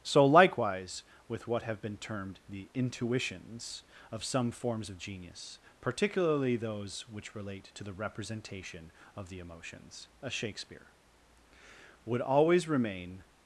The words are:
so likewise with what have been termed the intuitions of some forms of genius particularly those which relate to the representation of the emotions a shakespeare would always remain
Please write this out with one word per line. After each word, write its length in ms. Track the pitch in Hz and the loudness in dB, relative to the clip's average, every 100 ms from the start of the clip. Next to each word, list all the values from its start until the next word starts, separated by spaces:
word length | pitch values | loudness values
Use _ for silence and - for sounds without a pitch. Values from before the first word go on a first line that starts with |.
so 220 | - 151 | 6 8
likewise 760 | 139 156 185 - 107 95 92 - - - - | 10 12 10 6 -2 -2 -8 -12 -14 -20 -8
with 200 | 113 - | -8 -2
what 160 | 117 | -2
have 180 | 113 107 | -2 -6
been 160 | 110 101 | -6 -8
termed 420 | - 107 95 87 - | -8 -6 -6 -10 -12
the 200 | 101 95 | -12 -8
intuitions 1080 | 131 123 - 120 127 - 92 - 117 - - - - - | -2 -2 -2 0 0 -2 -8 -12 -12 -12 -12 -16 -20 -12
of 120 | 113 | -10
some 280 | - 135 120 | -2 0 0
forms 380 | - 123 110 98 | -2 -4 -4 -6
of 80 | 90 | -10
genius 640 | - 95 87 - - - - - | -10 -10 -12 -14 -16 -18 -20 -6
particularly 800 | 135 - 208 196 170 147 131 120 | -4 0 0 2 2 2 2 0
those 500 | 113 104 101 - - | -2 -6 -8 -10 -10
which 280 | 104 - | -12 -10
relate 360 | 110 101 98 - | -10 -8 -10 -12
to 100 | - | -12
the 100 | 104 | -12
representation 1000 | 95 104 - 101 110 - 98 90 87 80 - - | -6 -6 -4 -8 -8 -8 -10 -10 -14 -16 -20 -16
of 140 | - 90 | -14 -12
the 100 | 92 | -12
emotions 680 | 85 82 - - - - - - | -12 -14 -14 -16 -16 -18 -18 -10
a 80 | 131 | -6
shakespeare 580 | - 113 - - - - - _ _ - - - - - - - - | -4 -4 -6 -12 -16 -20 -20 _ _ -20 -20 -20 -20 -20 -20 -20 -16
would 180 | 110 120 | -4 -2
always 460 | 131 139 160 180 160 | 4 6 6 6 4
remain 560 | 147 113 92 87 95 - - | 2 2 -2 -10 -12 -16 -20